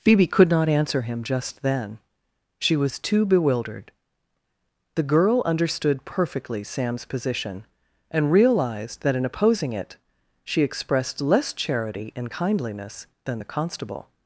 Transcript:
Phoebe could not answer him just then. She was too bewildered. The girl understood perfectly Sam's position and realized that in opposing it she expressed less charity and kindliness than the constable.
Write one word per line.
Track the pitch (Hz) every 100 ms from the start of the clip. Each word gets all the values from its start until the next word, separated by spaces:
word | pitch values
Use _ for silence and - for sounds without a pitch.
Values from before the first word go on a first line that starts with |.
Phoebe | - 214
could | 175 - 175
not | 165 160
answer | 147 151 139
him | 113 117
just | 113 131 - -
then. | 135 135 104 110 _ _ _ _ _ _
She | -
was | 156 139 -
too | - 208
bewildered. | 208 190 151 123 113 107 104 _ _ _ _ _ _ _ _ _ _
The | -
girl | 139 151 196 247
understood | 156 165 165 - 151 139
perfectly | - - 175 135 - 110
Sam's | 104 - 123 120
position | - 131 135 123 104 92 - _ _ _ _
and | 160 147
realized | 180 247 226 123 107 110 -
that | 147
in | 127
opposing | 127 - 220 226 139
it | 107 - - _ _ _ _
she | - -
expressed | 143 - - 135 131 -
less | 143 220 294
charity | - - 127 110 101 107
and | - 120
kindliness | - 180 208 120 104 101 - - _
than | - 117
the |
constable. | - - 165 - 110 101 - _